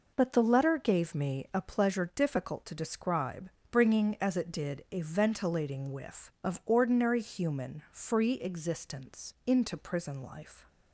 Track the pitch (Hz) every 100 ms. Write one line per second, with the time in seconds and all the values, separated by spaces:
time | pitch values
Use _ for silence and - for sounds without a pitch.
0 | _ - 254 240 226 240 320 320 - 185
1 | 170 147 143 135 - 190 - - 196 190
2 | 175 - 285 - - - - 160 160 -
3 | - 170 131 - 185 _ _ 240 233 220
4 | 208 214 196 175 175 165 143 143 - 185
5 | 156 170 220 220 185 165 147 135 139 135
6 | - - - _ - 180 - 233 240 240
7 | 240 240 208 - 165 139 127 151 - -
8 | - 226 226 254 - 175 160 156 - 139
9 | 131 - - _ - 254 233 - - 175
10 | 170 139 117 156 156 - - _ _